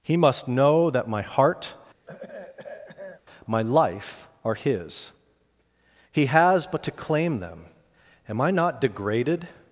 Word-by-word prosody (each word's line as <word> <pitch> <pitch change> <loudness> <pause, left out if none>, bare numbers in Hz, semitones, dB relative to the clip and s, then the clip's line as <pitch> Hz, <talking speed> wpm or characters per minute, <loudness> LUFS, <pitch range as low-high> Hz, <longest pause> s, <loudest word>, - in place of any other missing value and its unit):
He 160 - 0
must 145 -7 +3
know 145 +6 +4
that 125 -5 -1
my 105 -2 -3
heart, 100 - 0 1.7
my 110 0 -1
life, 150 +8 -1 0.2
are - - -1
his. - - -4 1.0
He 150 -2 +2
has 170 +5 +5
but 160 -4 -6
to - - -3
claim 155 - -2
them 85 -1 -15 0.6
Am 110 +4 -5
I 180 - +3
not 175 -3 0
degraded 130 - -2
145 Hz, 125 wpm, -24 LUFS, 115-165 Hz, 1.7 s, has